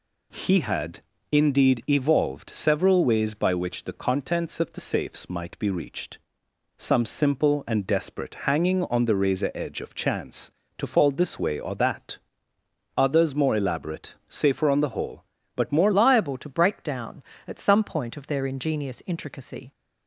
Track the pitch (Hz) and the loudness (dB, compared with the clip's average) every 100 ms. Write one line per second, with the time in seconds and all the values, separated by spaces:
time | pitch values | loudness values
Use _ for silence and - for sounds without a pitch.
0 | _ _ _ - - 190 117 85 82 - | _ _ _ -8 2 2 2 -2 -4 -10
1 | _ _ _ 147 151 135 131 123 - 143 | _ _ _ 2 4 4 4 2 0 0
2 | 131 139 78 67 - - - 151 190 185 | 2 2 2 -6 -10 -2 0 2 4 4
3 | 139 110 107 107 98 90 90 - - - | 4 2 0 0 0 0 -2 -6 -10 -4
4 | - 135 - 170 170 - - - - 92 | -2 -2 -2 -2 -2 -4 -4 -4 -2 -2
5 | 71 - - 90 87 - 104 92 62 - | -2 -8 -8 -6 -6 -4 -2 -2 -6 -10
6 | - - _ _ _ _ _ _ - 127 | -12 -14 _ _ _ _ _ _ 2 2
7 | 117 - 143 135 147 147 - 110 95 98 | 2 2 0 2 2 2 0 -2 0 -2
8 | - - 67 - - 147 175 185 180 120 | -2 -10 -10 -6 -2 0 2 0 0 0
9 | 113 98 98 95 98 82 78 76 - - | 2 2 2 2 -2 -4 -8 -8 -10 -4
10 | 143 101 67 - - _ _ - 127 - | -2 -4 -6 -8 -8 _ _ -10 0 4
11 | 147 139 175 - 82 76 62 101 127 113 | 4 2 -2 0 -2 -2 -6 0 0 -2
12 | - - _ _ _ _ _ _ _ - | -12 -16 _ _ _ _ _ _ _ 0
13 | 135 156 165 139 139 107 98 82 76 78 | 2 4 2 2 2 2 0 -2 -4 -8
14 | - - _ - 147 135 151 139 147 101 | -12 -20 _ 0 0 2 0 2 0 -2
15 | 71 64 _ _ _ - 117 147 202 196 | -6 -8 _ _ _ -4 0 2 4 4
16 | 247 247 156 131 143 147 180 - - 127 | 4 4 2 -8 -6 2 2 2 -6 -6
17 | 113 - - - - - - 208 208 156 | -8 -12 -20 -18 -12 -2 2 4 2 -4
18 | 120 147 - 143 135 131 160 156 139 123 | -4 -8 -4 -2 -2 -2 -2 -2 -6 -8
19 | - 165 147 - - 135 - _ _ _ | -6 -6 -6 -12 -10 -12 -12 _ _ _